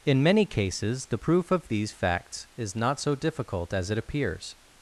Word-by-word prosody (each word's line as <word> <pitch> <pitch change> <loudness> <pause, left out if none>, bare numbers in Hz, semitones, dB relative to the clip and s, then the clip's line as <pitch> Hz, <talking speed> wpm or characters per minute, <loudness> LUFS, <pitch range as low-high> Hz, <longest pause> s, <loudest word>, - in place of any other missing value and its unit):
In 135 -2 +5
many 200 +6 +7
cases 105 - -2
the - - -2
proof 175 +2 +2
of 185 -4 +2
these 105 -2 -2
facts 90 -5 -2
is 110 -5 -6
not 120 +5 0
so 145 -1 +1
difficult 130 - -4
as 95 +1 -2
it 105 - -1
appears. 135 +3 -4
120 Hz, 185 wpm, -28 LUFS, 105-150 Hz, -, many